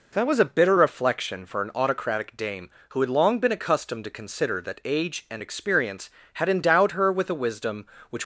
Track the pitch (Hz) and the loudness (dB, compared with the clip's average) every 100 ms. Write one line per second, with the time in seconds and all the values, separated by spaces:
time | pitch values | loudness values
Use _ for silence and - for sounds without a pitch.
0 | _ 196 247 269 160 - 180 190 156 - | _ -2 0 2 2 4 4 6 4 4
1 | 127 117 - 92 92 104 101 127 131 131 | -2 -2 -6 -8 -6 -6 -4 -2 0 0
2 | - 107 104 - 110 95 90 _ _ 131 | -4 -4 -6 -8 -6 -6 -12 _ _ -4
3 | 127 135 180 240 247 214 - 156 - 113 | 0 4 4 2 -2 -2 0 0 0 -8
4 | 104 - 104 - 139 95 90 - 123 147 | -8 -12 -14 -4 -2 -2 -6 -8 -4 -2
5 | 165 - _ 110 110 - 202 180 117 95 | -4 -8 _ -12 -10 -10 -2 0 0 -6
6 | - _ _ - 170 190 165 170 202 185 | -16 _ _ -2 0 2 4 4 4 2
7 | 190 190 185 160 123 107 117 104 - - | 0 0 -2 -2 -2 -2 -6 -6 -12 -20
8 | - 117 | -12 -10